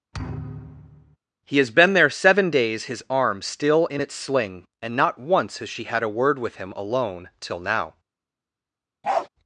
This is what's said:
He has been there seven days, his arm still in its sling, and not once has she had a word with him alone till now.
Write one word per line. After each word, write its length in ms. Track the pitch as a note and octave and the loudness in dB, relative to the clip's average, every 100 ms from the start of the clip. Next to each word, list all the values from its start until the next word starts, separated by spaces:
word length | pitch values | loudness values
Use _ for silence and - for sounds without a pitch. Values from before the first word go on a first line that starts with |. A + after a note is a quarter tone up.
| _ - - - - - - - - - _ _ _ _ _ | _ -12 -8 -8 -10 -12 -16 -20 -20 -20 _ _ _ _ _
He 120 | C#3 | 2
has 120 | C3 | 4
been 220 | A2 F3+ | 6 6
there 160 | F#3+ D3 | 6 4
seven 400 | - F#3+ F#3+ F#3 | 6 4 6 4
days, 360 | D3 A2+ A2 | 2 0 -2
his 200 | - A#2+ - | -8 -10 -4
arm 320 | C3 A#2+ G2 | 0 0 -2
still 440 | - - D3 D3+ E3+ | -8 -2 2 2 2
in 160 | C#3+ | -2
its 140 | C#3+ | -6
sling, 520 | - - C3+ G#2 F#2 - _ | -8 -2 0 -2 -8 -18 _
and 120 | A#2 | -6
not 240 | A#2 E3 - | 0 0 0
once 420 | C3+ F#3 A2 - | 0 0 0 -8
has 100 | A2 | -12
she 140 | - | -10
had 200 | G#2+ A2+ | -4 -2
a 40 | A2 | -2
word 300 | G#2 C3+ C3+ | 0 0 0
with 180 | A2 | -4
him 200 | - F#2+ G2+ | -8 -12 -10
alone 540 | G2+ B2+ A#2 F2 F2+ _ | -4 -4 -4 -8 -16 _
till 200 | - F2+ | -10 -8
now. 340 | F2+ A2 D#2+ _ _ _ _ _ _ _ _ _ _ _ - - - _ | -2 -2 -4 _ _ _ _ _ _ _ _ _ _ _ -4 -4 -4 _